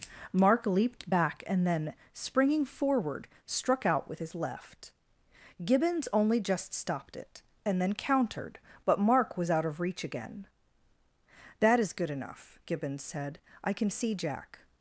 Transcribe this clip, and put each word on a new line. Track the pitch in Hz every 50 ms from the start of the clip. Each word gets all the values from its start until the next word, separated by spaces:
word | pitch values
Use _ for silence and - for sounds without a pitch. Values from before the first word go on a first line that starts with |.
| - - - - - - -
Mark | 185 190 196 226 233 -
leaped | 214 180 190 220 247 - _ - -
back, | 190 175 165 151 - - -
and | - 196 185 180
then, | 180 170 160 156 156 - _ - _
springing | _ - - - - 254 269 277 302 311 277
forward, | - - - 285 277 277 247 170 151 135 - - _ _ - _
struck | - - - - - 254 254 -
out | 185 160 139 -
with | - 139 -
his | 165 160 -
left; | 170 160 131 123 - - - - _ - - _ _ _ _ _ _ _ _ _ - - - - - 175
Gibbons | 175 254 269 311 339 349 339 - - -
only | 214 214 214 226 240
just | 190 - 190 180 - - -
stopped | - - - 160 135 - - -
it | - - _ _ - _ _ _ _ _
and | 208 190 185
then | 180 185 208
countered, | - - - 269 269 247 214 - - - - - - _ - - - _
but | - 170 185
Mark | 202 220 254 262 233 - -
was | 185 175 165
out | 170 160 156
of | 160 147 160
reach | 175 185 175 - -
again. | 135 - 123 113 - - 202 196 - _ _ _ _ _ _ _ _ _ _ _ _ _ _ _ _ - - - - - _
"That | 214 220 240 240
is | 220 175 -
good | - 175 151
enough," | 143 139 113 - - - - - - _ _
Gibbons | - 170 151 - 139 139 139 -
said; | - - 151 143 143 160 - _ _ - - -
"I | - -
can | - 233 202
see | - - - 226 214
Jack | 180 - 151 135 - - _ - - _ _ _ _